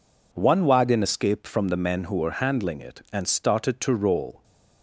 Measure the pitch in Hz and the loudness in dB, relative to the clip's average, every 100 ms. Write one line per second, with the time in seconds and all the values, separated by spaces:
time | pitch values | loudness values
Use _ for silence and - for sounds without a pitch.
0 | _ _ _ - 104 180 160 127 123 120 | _ _ _ 0 2 4 4 4 4 2
1 | 101 - 104 104 - 113 98 90 90 90 | 0 0 0 -2 -2 -2 0 0 -2 -4
2 | 90 95 80 - 131 135 95 73 62 - | -4 -4 -4 -2 -2 -2 -4 -6 -14 -18
3 | _ 104 92 - 123 110 - 127 - 113 | _ -6 -4 -2 0 2 0 -4 -2 0
4 | 101 85 64 - _ _ _ _ | 2 0 -4 -14 _ _ _ _